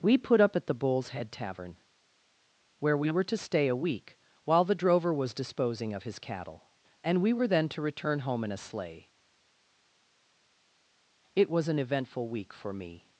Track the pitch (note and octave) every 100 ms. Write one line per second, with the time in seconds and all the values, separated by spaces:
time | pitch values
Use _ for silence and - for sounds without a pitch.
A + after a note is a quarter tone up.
0 | F#3 B3+ - A3+ G#3 F3 - B2 C3+ C3
1 | B2+ C3 A2 - G#2 F#2 F2+ E2+ _ _
2 | _ _ _ _ _ _ _ _ D3 D3
3 | D3+ E3 F#3+ A3 - E3 C#3 B2 E3+ A2+
4 | - - _ _ - E3 F3+ G3 F3+ F3
5 | E3+ D3+ C3 - B2+ - B2 A2 A2 G2
6 | A#2+ - - G2 E2 E2 _ _ _ _
7 | E3 F3+ G#3 A#3 A#3+ E3+ D#3 - D3+ -
8 | D#3 D3 C3 A#2+ A2 G2 - A2 F2 E2
9 | - _ _ _ _ _ _ _ _ _
10 | _ _ _ _ _ _ _ _ _ _
11 | _ _ _ - G3+ E3+ D#3 D3+ B2 C#3
12 | C3 - A#2 A#2 G2 - G#2 G2 F2 F2
13 | _